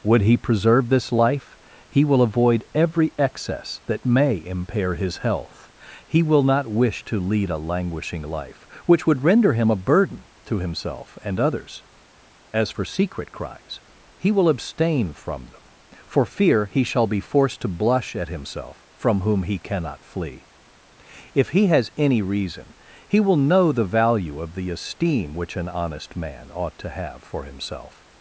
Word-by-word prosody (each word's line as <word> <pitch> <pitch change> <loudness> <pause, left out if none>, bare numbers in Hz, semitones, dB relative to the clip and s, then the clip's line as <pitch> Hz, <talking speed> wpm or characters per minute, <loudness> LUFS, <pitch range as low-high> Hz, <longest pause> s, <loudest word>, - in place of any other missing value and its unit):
Would 115 0 +5
he 115 +4 +6
preserve 115 +2 +3
this 130 -1 +2
life? 120 +4 +1 0.3
he 140 +1 +3
will 140 -3 +4
avoid 120 0 +3
every 160 0 +2
excess, 135 -2 -3
that - - -4
may 125 - +3
impair 90 +1 -3
his 90 -2 -4
health; - - -5 0.4
he 165 +1 +3
will 155 -2 +5
not 135 +1 +3
wish 115 0 0
to 110 - -3
lead 100 0 -1
a 80 - -2
languishing 85 0 -5
life, 80 +1 -9 0.2
which 170 -2 +6
would 150 -5 +2
render 200 +2 +6
him 115 -1 +2
a 110 - +4
burden 140 - +2 0.2
to 110 - -2
himself 85 -3 -7
and - - -4
others. - - -2 0.7
As 110 -2 0
for - - -5
secret 195 0 -3
crimes, - - -11 0.4
he 195 - +1
will 190 -5 +4
abstain 150 - 0
from 65 -3 -10
them, - - -24 0.4
for - - +2
fear 115 - +3
he 130 +5 +1
shall 115 -2 +1
be 105 -2 -1
forced 135 +2 +1
to - - -2
blush 115 +8 0
at 85 - -5
himself, 80 -5 -10
from 95 - +1
whom 105 -2 +1
he 95 +2 -3
cannot 85 -2 -7
flee. - - -9 0.9
If 135 - +3
he 200 +3 +4
has 130 - +3
any 140 -7 +3
reason, 100 -2 -4 0.3
he 210 - +3
will 195 -6 +4
know 165 +3 +5
the 115 -4 +1
value 100 -7 +1
of 85 0 -8
the 90 0 -6
esteem 100 - -2
which 85 +2 -7
an 90 0 -4
honest 85 -4 -7
man 75 -8 -10
ought - - -6
to - - -10
have - - -9
for - - -9
himself. 70 -1 -11
115 Hz, 170 wpm, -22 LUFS, 90-140 Hz, 0.9 s, he